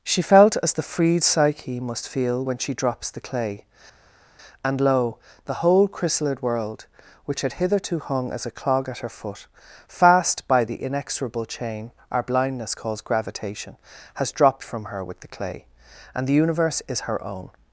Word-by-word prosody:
She 180 - +2
felt 200 +4 +9
as 165 - +3
the 155 - -3
freed 170 0 +1
Psyche 150 -5 +3
must 120 -2 -6
feel 125 0 -1
when 130 -2 -4
she 135 - -2
drops 120 -1 -2
the - - -12
clay, 110 -5 -5 1.0
and 135 0 -1
lo! 130 -4 +2 0.3
the - - -5
whole 185 +4 +5
chrysalid 150 -7 -1
world, 115 -3 -4 0.4
which 140 -1 -4
had 135 - -3
hitherto 180 -1 0
hung 130 -4 -4
as 120 - -6
a 120 - -6
clog 135 -1 -1
at 130 - -7
her 120 - -6
foot, 105 -3 -12 0.4
fast 180 -1 +5
by 125 -3 +4
the 115 +1 -8
inexorable 130 -4 -4
chain 115 -1 -7 0.2
our 125 - +1
blindness 130 -3 -1
calls 110 -1 -6
gravitation, 105 -2 -5 0.4
has - - -2
dropped 135 -2 +4
from 110 -3 -9
her 100 -1 -7
with 90 -1 -12
the - - -16
clay, - - -9 0.5
and 130 +1 -3
the 140 - +3
universe 160 0 +2
is 130 -2 -4
her 110 - -3
own. 95 -2 -10
130 Hz, 175 wpm, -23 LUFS, 115-150 Hz, 1.0 s, felt